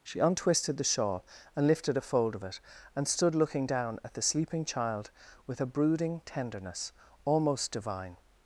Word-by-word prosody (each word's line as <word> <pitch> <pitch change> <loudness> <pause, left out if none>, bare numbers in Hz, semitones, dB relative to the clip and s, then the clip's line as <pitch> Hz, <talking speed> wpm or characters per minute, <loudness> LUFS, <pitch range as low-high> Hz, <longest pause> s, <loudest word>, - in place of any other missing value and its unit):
She - - -10
untwisted 165 -3 +3
the 140 - -1
shawl 100 -7 +2 0.3
and 145 -1 +4
lifted 155 -2 +3
a 135 - +1
fold 115 -3 +1
of 105 -2 -9
it, 95 0 -8 0.4
and 140 0 -1
stood 170 0 +4
looking 150 -3 +2
down 120 -4 -2
at - - -13
the - - -6
sleeping 160 +5 +2
child 115 -6 -3 0.3
with 130 0 -7
a 135 - +1
brooding 160 +5 +1
tenderness, 110 - -6 0.3
almost 145 -2 +2
divine. 95 -5 -6
140 Hz, 170 wpm, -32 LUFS, 110-155 Hz, 0.4 s, and